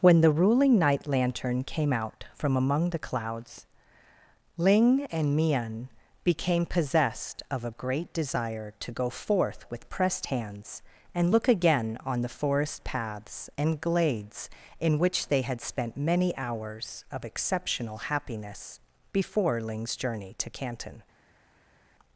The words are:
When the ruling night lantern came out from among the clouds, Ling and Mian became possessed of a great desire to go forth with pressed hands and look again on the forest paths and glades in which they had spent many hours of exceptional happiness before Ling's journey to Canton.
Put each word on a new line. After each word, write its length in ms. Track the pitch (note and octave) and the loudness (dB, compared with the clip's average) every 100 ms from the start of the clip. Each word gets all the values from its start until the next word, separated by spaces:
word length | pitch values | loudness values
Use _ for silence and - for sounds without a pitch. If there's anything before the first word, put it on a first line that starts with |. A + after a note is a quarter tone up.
When 200 | F3+ E3+ | 8 8
the 100 | D#3+ | 8
ruling 480 | D3+ F#3+ B3 C#4 A3 | 6 4 6 6 6
night 260 | D3+ C#3+ | 4 2
lantern 580 | D3 C3+ B2+ - B2+ B2 | 0 0 0 0 -2 -2
came 300 | C3+ - D3 | -2 0 0
out 320 | A#2+ A2 _ - | 0 -2 _ -20
from 240 | - C#3+ B2+ | -4 0 2
among 320 | C3 D3 F3 | 2 2 0
the 160 | E3 | -2
clouds, 640 | - A#2+ A2+ A2+ A#2 - _ _ _ _ _ _ _ _ _ - | -4 -4 -4 -6 -10 -18 _ _ _ _ _ _ _ _ _ 0
Ling 480 | F3 G#3 A#3+ C4 C#4+ | 4 6 6 4 0
and 240 | D#3+ D3 | -2 2
Mian 540 | D3 D#3+ C3+ A2+ A2 B2+ - _ _ | 2 2 2 -2 -8 -10 -16 _ _
became 420 | - E3 - E3+ | -2 0 0 0
possessed 760 | E3+ F3+ D3 E3 B2+ - - - - | 0 0 2 2 2 -2 -12 -12 -8
of 120 | B2+ | -6
a 120 | A#2 | -6
great 360 | - B2+ C#3 E3+ | -6 -4 -4 -4
desire 640 | - D3 B2+ A#2 A2+ G#2+ _ | -4 -2 -2 -4 -6 -8 _
to 120 | - | -10
go 200 | A#2+ B2 | -2 -4
forth 560 | - - G3+ A#2+ - - | -4 0 2 2 -2 -10
with 180 | A#2+ - | -12 -10
pressed 340 | - F#3 - - | 0 0 0 -4
hands 540 | B2+ G#2+ G2+ - - - - - | -4 -4 -10 -14 -18 -18 -20 -8
and 220 | F3 F3 | 0 2
look 160 | A3+ A#3+ | 4 4
again 480 | G3+ E3+ C#3 A2 A2+ C3+ | 4 4 2 0 -6 -4
on 160 | B2 | -2
the 120 | A#2+ | -2
forest 520 | - C#3+ C#3 D3 - - | -2 0 0 -2 -4 -4
paths 640 | B2+ A2 G#2+ - - - - | -4 -4 -8 -12 -16 -12 -2
and 240 | D3+ D3+ | -2 0
glades 680 | E3+ E3+ E3 A2+ G#2 - - - - - | 0 2 2 0 -6 -14 -16 -18 -20 -2
in 200 | E3 D3+ | 0 4
which 280 | F3+ - - | 2 0 0
they 140 | C#3 | 0
had 200 | A#2+ A#2+ | 0 -4
spent 360 | - - A#2 C#3 | -4 -4 -4 -2
many 360 | D3+ F3 F3+ - | 0 2 2 -2
hours 680 | B2 A#2 A2 A2 - - - | -4 -6 -6 -8 -10 -12 -10
of 140 | C3+ A2+ | -10 -8
exceptional 720 | - - F#3 - - A#2 G#2+ | -6 -2 -2 -2 -4 -4 -6
happiness 840 | - D3 - A2 G#2 G2+ - - _ _ _ | -4 -4 -4 -8 -8 -12 -16 -18 _ _ _
before 480 | G3 - - F3+ A#2 | -2 0 2 2 0
Ling's 380 | A2+ A2 A2+ - | -2 -4 -6 -4
journey 360 | C3 A2 F#2+ - | -4 -4 -8 -10
to 120 | A#2 | -10
Canton. 520 | - B2+ A#2 - A2+ - _ _ _ _ _ _ _ _ _ _ | -6 -6 -6 -10 -14 -20 _ _ _ _ _ _ _ _ _ _